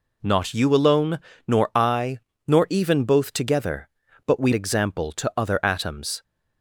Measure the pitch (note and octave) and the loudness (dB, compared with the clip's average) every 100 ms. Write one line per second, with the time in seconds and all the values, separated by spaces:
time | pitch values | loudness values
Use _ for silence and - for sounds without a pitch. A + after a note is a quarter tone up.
0 | _ _ G2+ G2 F#2 A2+ C#3 C#3 D3 D3 | _ _ 0 0 0 -2 2 4 4 4
1 | D#3 E3+ - - - A#2 A2 A#2+ A#2 A#2+ | 0 -6 -10 -16 0 0 2 2 0 0
2 | B2 C3 _ _ - D3+ - F#3+ E3+ D3+ | -4 -10 _ _ 2 2 2 -2 0 0
3 | A#2+ C#3 C#3 - A#2+ C#3+ G2 C#2+ - _ | 2 2 2 -6 -2 -2 -2 -8 -12 _
4 | _ _ - C3+ B2+ A#2 G2 A2 G#2 F#2 | _ _ -2 0 2 0 0 -2 -2 -4
5 | D#2 - B2 - G#2+ G2 G2+ F#2 E2+ D2 | -8 -6 -6 -4 -2 0 0 -2 -6 -8
6 | - - _ _ _ _ | -10 -12 _ _ _ _